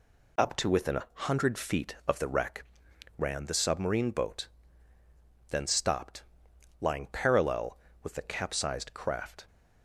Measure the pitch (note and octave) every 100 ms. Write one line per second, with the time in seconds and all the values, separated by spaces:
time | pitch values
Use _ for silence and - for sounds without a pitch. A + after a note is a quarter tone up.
0 | _ - - - B2+ - G2+ F2+ - C2+
1 | - - - C#3 C#3 A2+ - F2 B1 -
2 | - - C#2 C2+ B1 - - - - -
3 | - - C#2+ C#2 C#2+ D#2+ - E2 F#2 A2
4 | A#2+ F#2 A1+ - - - - - - -
5 | - - - - - D2 C#2 - - C2+
6 | - - - - - - - - E2 C#2
7 | C2+ - C3 A#2+ D2+ A#1+ A#1 - - -
8 | - - - - F#2 - D2 B1+ - -
9 | - B1+ - - - - _ _